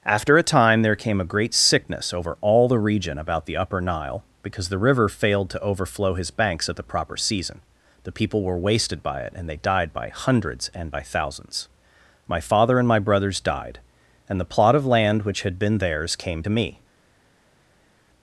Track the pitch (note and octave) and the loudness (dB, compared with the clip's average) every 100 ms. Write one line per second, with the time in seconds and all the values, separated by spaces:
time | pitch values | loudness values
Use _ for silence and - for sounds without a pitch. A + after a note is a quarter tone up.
0 | - G#2 - D3+ E3 D3 A2+ A2 A2 G#2 | 0 0 4 4 6 6 6 6 4 2
1 | A2+ G2+ F2+ G#2 A2+ - - C#3 - - | 0 -2 0 -2 0 2 2 2 -2 -8
2 | - F2+ E2+ - G#2 A2+ B2 B2 G#2 G#2 | -6 -6 -6 -2 4 4 4 2 2 0
3 | F2 D2 D#2+ E2 E2 D#2 F#2 F#2+ F2+ D#2+ | -2 -6 -4 -4 -4 -4 -2 -2 -2 -4
4 | C#2+ F2 - _ G#2 - F2 F#2+ A#2+ C3 | -6 -10 -12 _ -12 -8 -4 2 2 4
5 | G#2 - A2 G2+ F#2+ - G#2 F#2+ F#2 - | 2 2 0 2 -2 -4 -4 -4 -4 -2
6 | G2 F#2 F2 - G#2+ E2+ - E2+ - E2+ | -2 -2 -6 -2 -2 -2 -6 -8 -6 -6
7 | D#2 - - G#2 E2 - _ _ _ _ | -6 -6 -4 -4 -6 -12 _ _ _ _
8 | - - G#2+ G#2+ F#2 F2+ F#2+ A2+ - D#2+ | -16 -4 -2 0 -2 -2 0 0 0 -6
9 | D2 C2+ A1+ - E2 D#2 G2+ F#2+ E2 - | -6 -6 -8 -10 -10 -4 -2 0 -2 -6
10 | A#1 - - B2 D#2+ B1 - F#2 D#2+ C#2+ | -10 -6 0 0 0 -8 -10 -10 -8 -10
11 | - E2+ D2 - - - - _ _ _ | -6 -4 -4 -8 -12 -12 -12 _ _ _
12 | _ _ - E2+ - G#2+ A#2 B2+ B2 A2 | _ _ -6 -6 2 4 4 4 4 2
13 | G#2 G2+ G2 F#2 - D2 B1 A#1+ _ _ | 2 2 2 -2 -4 -4 -8 -16 _ _
14 | _ _ - G2 E2+ - G#2+ D3 C3+ A#2 | _ _ -6 -4 -2 4 4 4 4 2
15 | G#2+ G#2+ G#2 G2 G2+ F2+ G#2 G#2+ F#2 D2+ | 4 2 -2 -4 -6 -2 0 0 0 -2
16 | E2+ - - E2 G2+ A2 F#2 - _ _ | -4 -6 -6 -6 -2 -2 -2 -8 _ _
17 | _ _ _ _ _ _ _ _ _ _ | _ _ _ _ _ _ _ _ _ _
18 | _ _ | _ _